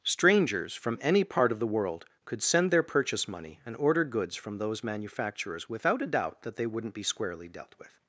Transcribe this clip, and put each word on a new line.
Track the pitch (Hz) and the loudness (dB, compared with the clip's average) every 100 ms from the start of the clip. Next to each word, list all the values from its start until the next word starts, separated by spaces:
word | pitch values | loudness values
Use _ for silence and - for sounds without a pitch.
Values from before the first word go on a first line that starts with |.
Strangers | - - 175 208 143 101 80 | -2 4 6 6 4 0 -4
from | - 117 117 | -6 -4 -2
any | 139 196 | 2 2
part | 190 - 123 | 4 4 4
of | 110 | 4
the | 113 | 0
world | 107 95 82 - _ | 2 0 -4 -12 _
could | - 110 | -10 -4
send | - 170 180 | 2 2 4
their | 170 | 2
purchase | 160 143 131 107 - | 4 0 0 -2 -4
money | 90 80 82 | -8 -12 -14
and | - | -12
order | 113 147 160 | 0 2 2
goods | 156 110 87 | 0 -2 -2
from | - 110 104 | -6 -8 -4
those | 107 110 | -4 -4
manufacturers | 117 107 104 - 107 - 101 85 - | -4 -6 -6 -4 -6 -6 -8 -8 -8
without | 113 165 254 | -2 0 0
a | 226 | 0
doubt | 135 82 - | 0 -2 -6
that | 117 | -10
they | 104 | -4
wouldn't | 117 113 110 | -4 -4 -6
be | 104 | -6
squarely | 98 - 104 85 87 | -6 -4 -6 -6 -12
dealt | 87 - - | -14 -16 -18
with. | - _ | -20 _